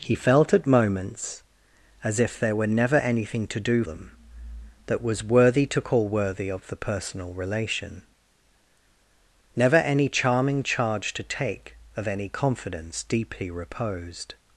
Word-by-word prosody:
He - - 0
felt 150 +8 +5
at 200 - +5
moments 105 -8 +1 0.6
as 110 +1 -1
if 120 - +1
there 110 -3 +1
were 110 0 0
never 120 +6 +3
anything 115 -5 +1
to 115 - -5
do 120 +1 +1
them 80 -6 -13 0.7
that - - -2
was 110 -3 -2
worthy 125 +5 +6
to 145 0 -1
call 115 -6 +1
worthy 100 -2 -2
of 95 -1 -8
the - - -8
personal 90 -2 -6
relation; 95 +4 -4 1.5
never 125 +6 +5
any 145 -3 +4
charming 130 +2 +2
charge 110 -5 -1
to - - -5
take - - -6 0.2
of - - -5
any 100 -1 -4
confidence 95 - -4
deeply 110 -5 -4
reposed. 85 0 -8
110 Hz, 140 wpm, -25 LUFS, 100-125 Hz, 1.5 s, worthy